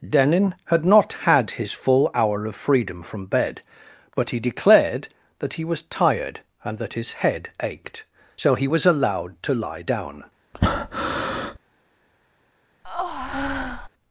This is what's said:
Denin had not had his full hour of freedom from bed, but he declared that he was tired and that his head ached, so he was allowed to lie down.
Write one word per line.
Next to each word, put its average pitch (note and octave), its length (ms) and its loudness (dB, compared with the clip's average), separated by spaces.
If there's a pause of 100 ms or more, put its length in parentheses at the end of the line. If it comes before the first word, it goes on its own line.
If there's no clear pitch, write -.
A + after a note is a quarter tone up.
Denin D3+ 480 4 (100)
had D#3+ 180 2
not F#3+ 300 6
had C3+ 380 4
his G#2 220 -6
full C3+ 420 2
hour G#2+ 320 0
of G#2+ 80 -6
freedom G2 480 0
from F#2+ 240 -10
bed, A#2 340 -2 (540)
but - 160 -2
he A#2+ 80 -4
declared B2 720 4 (300)
that C#3 140 -6
he D#3+ 120 -6
was E3 180 -4
tired F2 560 0 (240)
and G#2+ 160 -6
that A2 140 -6
his A#2 200 -6
head F#2 360 -2 (100)
ached, - 460 -10 (300)
so C#3 200 2
he C3+ 120 -2
was D#3 200 0
allowed G2+ 580 0
to C#3+ 100 -2
lie E2+ 300 -4
down. E2 420 -4 (3750)